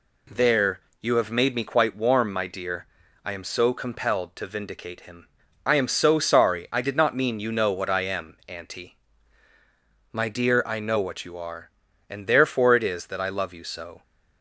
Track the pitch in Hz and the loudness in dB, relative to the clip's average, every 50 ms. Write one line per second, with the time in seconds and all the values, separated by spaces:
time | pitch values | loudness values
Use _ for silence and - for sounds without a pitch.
0 | _ _ _ _ _ - 104 113 123 120 117 110 101 98 92 - _ _ _ _ | _ _ _ _ _ -12 -2 2 4 4 4 4 4 2 0 -4 _ _ _ _
1 | - 117 120 117 110 101 113 120 131 139 123 120 107 - - 120 113 110 95 104 | -4 0 0 0 0 0 0 0 0 0 0 -4 -6 0 2 2 2 2 0 -2
2 | 110 120 131 127 117 104 95 95 92 92 90 95 90 87 87 87 - _ _ _ | 0 2 2 2 2 0 -2 -4 -6 -6 -8 -10 -8 -6 -8 -8 -8 _ _ _
3 | _ _ _ _ _ 101 101 95 92 - - - 117 123 123 - - 123 113 - | _ _ _ _ _ -10 -10 -8 -10 -6 0 2 2 2 2 -2 -8 -8 -8 -4
4 | - 120 107 95 90 85 _ - 107 92 101 107 104 92 95 - - 87 90 - | -2 -2 -2 -2 -4 -8 _ -12 -12 -8 -6 -8 -8 -8 -12 -12 -12 -14 -14 -14
5 | - - 87 85 - _ _ _ _ _ _ _ _ 123 147 147 131 - - - | -18 -20 -20 -20 -20 _ _ _ _ _ _ _ _ 0 2 2 2 0 0 2
6 | - 156 160 156 - - - 131 117 95 90 87 87 - - 123 123 139 127 151 | 4 4 4 4 2 6 6 6 6 6 2 -2 -6 -4 -4 -2 -2 0 2 2
7 | 160 147 - 127 131 127 113 107 104 113 113 113 110 107 95 92 95 92 95 95 | 2 2 2 0 -2 -2 -2 -4 -4 -4 0 2 2 2 2 0 -2 0 0 0
8 | 95 95 95 87 80 80 - _ _ - 90 85 82 _ - 90 87 85 _ _ | 0 -2 -4 -6 -6 -10 -20 _ _ -14 -14 -14 -14 _ -14 -16 -16 -18 _ _
9 | _ _ _ _ _ _ _ _ _ _ _ _ _ _ _ _ _ _ _ _ | _ _ _ _ _ _ _ _ _ _ _ _ _ _ _ _ _ _ _ _
10 | _ _ - 110 113 113 107 123 123 123 123 123 - - 110 110 107 110 110 107 | _ _ -4 -4 -4 -4 -2 0 2 4 4 2 2 0 -6 -4 -2 0 0 0
11 | 95 90 82 - - 87 85 87 85 85 82 82 85 _ _ _ _ _ _ _ | 0 -2 -6 -10 -12 -12 -10 -8 -8 -8 -10 -12 -14 _ _ _ _ _ _ _
12 | _ _ 101 104 101 101 117 135 156 - - 135 123 123 120 120 113 98 90 87 | _ _ -14 -10 -2 2 4 4 4 4 4 2 6 6 6 4 4 -2 -4 -6
13 | - _ 95 92 95 95 98 98 95 90 90 85 82 - - 85 82 87 85 - | -8 _ -6 -6 -6 -4 -2 -4 -4 -4 -6 -14 -14 -12 -12 -12 -12 -14 -16 -20
14 | _ _ _ _ _ _ _ _ | _ _ _ _ _ _ _ _